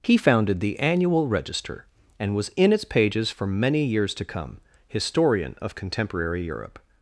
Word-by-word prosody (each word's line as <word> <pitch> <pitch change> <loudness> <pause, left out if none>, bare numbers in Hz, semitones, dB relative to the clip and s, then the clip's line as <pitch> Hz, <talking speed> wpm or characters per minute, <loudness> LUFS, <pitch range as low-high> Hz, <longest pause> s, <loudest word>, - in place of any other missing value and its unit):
He 240 -1 +5
founded 105 - +3
the 105 +1 -3
"Annual 165 0 +3
Register," 105 - -4 0.3
and 100 -1 -3
was 105 0 -2
in 190 +2 +6
its 215 0 +2
pages 110 0 +1
for 100 - -5
many 125 +10 +1
years 105 -6 0
to - - -6
come - - -10 0.3
historian - - +1
of - - -7
contemporary 90 -3 -4
Europe. 80 -2 -10
110 Hz, 165 wpm, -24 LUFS, 100-150 Hz, 0.3 s, in